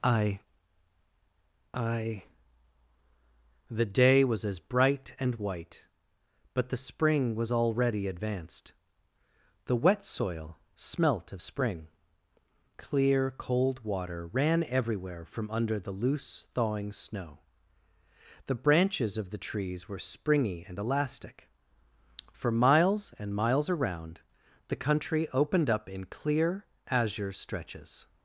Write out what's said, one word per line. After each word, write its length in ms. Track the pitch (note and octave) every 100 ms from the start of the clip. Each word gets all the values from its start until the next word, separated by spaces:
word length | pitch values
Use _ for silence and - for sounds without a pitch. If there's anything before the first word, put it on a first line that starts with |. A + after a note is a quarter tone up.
I 360 | B2+ A#2 G#2+ G2 _ _ _ _ _ _ _ _ _ _ _ _ _
I 480 | B2 A#2 A#2 A2+ G#2+ - _ _ _ _ _ _ _ _ _ _ _ _ _ _
The 160 | A2+
day 380 | A2 G2 B2+ C3+
was 200 | C3 A2
as 140 | G#2 F#2
bright 560 | _ B2 C3+ C#3 - -
and 160 | C3
white, 540 | A2+ G2+ F2+ E2 - _ _ _ _ _ _ _
but 160 | - B2+
the 80 | A#2+
spring 580 | - - D#3 D3+ B2+ A2
was 160 | A2+
already 560 | A#2+ A#2 A2 B2 G#2 G2
advanced. 640 | F2 G#2+ G2 D#2+ - - _ _ _ _ _ _ _ _ _ -
The 100 | B2
wet 300 | D#3 G#3+ -
soil 500 | - G#2 E2 D#2 - _
smelt 600 | - - - D#3+ G#2 -
of 80 | F#2+
spring. 480 | - - B2 E2+ D#2 _ _ _ _ _ _ _ _ -
Clear 560 | - C#3+ C3+ C3+ C3+
cold 500 | C3 - B2+ C3 B2
water 440 | A2 F#2+ F2+ E2+ E2+
ran 340 | A2+ D3 E3 E3
everywhere 600 | B2+ A2+ G#2 F#2 E2+ E2
from 240 | - G#2+
under 300 | A2 A2+ G#2+
the 120 | F#2
loose, 540 | G2 B2 D3 - - -
thawing 380 | - A2 G#2+ G#2
snow. 480 | - - G2+ E2 C#2+ _ _ _ _ _ _ _ _ - - -
The 100 | A#2+
branches 640 | D3 D#3+ G3 - A2+ G#2+
of 140 | F#2
the 120 | G2+
trees 440 | - G#2+ F#2 F2+ -
were 100 | G2
springy 680 | - - - D3 A#2 F2 E2+
and 100 | F2+
elastic. 680 | A2 C#3 C3+ - - - _ _ _ _ _ _ _ - -
For 200 | - B2
miles 640 | A2+ B2+ D3+ F3+ G#3 - -
and 160 | G#2
miles 340 | G2+ A#2 C3+ D3+
around, 540 | E3+ A2+ E2+ D#2+ E2 _ _ _ _ -
the 80 | C3
country 520 | D3 D3+ - D#3 D#3+
opened 380 | C3 D3+ F3+ C3+
up 180 | G#2+ -
in 160 | F#2+
clear 640 | F#2+ - D3+ D3+ E3 G3 _ _ -
azure 440 | B2+ A2+ - G2+
stretches. 760 | G2 - F#2 F2 D#2+ - - - _